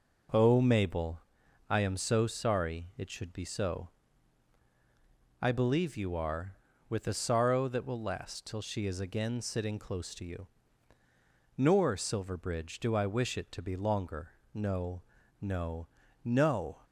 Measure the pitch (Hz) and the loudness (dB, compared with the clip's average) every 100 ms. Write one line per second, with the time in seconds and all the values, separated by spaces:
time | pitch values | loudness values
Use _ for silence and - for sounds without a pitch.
0 | _ _ - 110 113 123 127 113 98 87 | _ _ 0 6 8 8 6 6 4 0
1 | 82 82 _ _ _ _ _ 104 101 95 | -2 -6 _ _ _ _ _ 2 2 0
2 | - 113 113 - 117 101 82 82 87 - | 2 2 2 0 0 2 0 -4 -10 -12
3 | 95 - 87 92 87 - 95 85 85 _ | -10 -8 -8 -8 -8 -2 -2 -2 -8 _
4 | _ _ _ _ _ _ _ _ _ _ | _ _ _ _ _ _ _ _ _ _
5 | _ _ _ _ 120 120 123 147 175 110 | _ _ _ _ -2 2 2 2 0 -4
6 | 95 85 80 80 95 - _ _ _ 110 | -4 -2 -2 -4 -6 -12 _ _ _ -4
7 | - 107 - 117 120 127 131 120 131 120 | -2 -4 2 4 4 4 2 -2 -4 -4
8 | 107 92 - - - 110 - - 101 90 | -4 -4 -8 -14 -8 -8 -6 -4 -2 -2
9 | 95 107 113 120 - 117 107 104 - 95 | -4 -2 -2 -2 -4 -4 -4 -6 -6 -6
10 | - - 90 85 95 _ _ _ _ _ | -6 -10 -10 -10 -12 _ _ _ _ _
11 | _ _ _ _ _ - 139 196 165 95 | _ _ _ _ _ 2 6 6 4 0
12 | - 107 95 90 92 82 80 - 117 110 | -2 -4 -4 -6 -4 -4 -6 -4 0 2
13 | 101 113 123 - - - 92 92 107 104 | 2 0 -2 -4 -8 -10 -6 -2 0 0
14 | 90 78 82 _ _ - 104 92 90 90 | -2 -8 -12 _ _ -4 -2 -2 -4 -8
15 | - _ _ _ 101 92 82 82 82 _ | -14 _ _ _ -4 -4 -4 -6 -10 _
16 | _ _ 120 123 156 113 78 - _ | _ _ 0 4 4 2 -4 -12 _